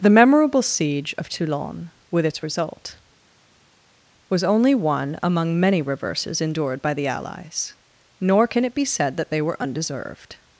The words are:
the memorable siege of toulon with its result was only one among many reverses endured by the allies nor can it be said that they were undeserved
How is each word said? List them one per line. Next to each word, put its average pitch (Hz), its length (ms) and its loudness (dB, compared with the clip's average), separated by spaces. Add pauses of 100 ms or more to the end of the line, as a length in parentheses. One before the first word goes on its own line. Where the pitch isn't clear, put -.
the 208 60 6
memorable 269 540 6
siege 143 560 -2
of - 100 -8
toulon 156 600 -6 (180)
with 170 160 0
its - 180 -2
result - 540 -6 (1300)
was 180 140 0
only 220 320 4
one 147 480 -2
among 170 360 0
many 185 220 2
reverses 135 640 -4
endured 151 400 -4
by 147 100 -2
the 143 140 -4
allies - 680 -8 (480)
nor 196 260 4
can 240 180 -2
it 247 100 -6
be - 100 -2
said 139 320 -2
that 160 140 -4
they 156 100 -2
were 156 180 -2
undeserved - 800 -8 (220)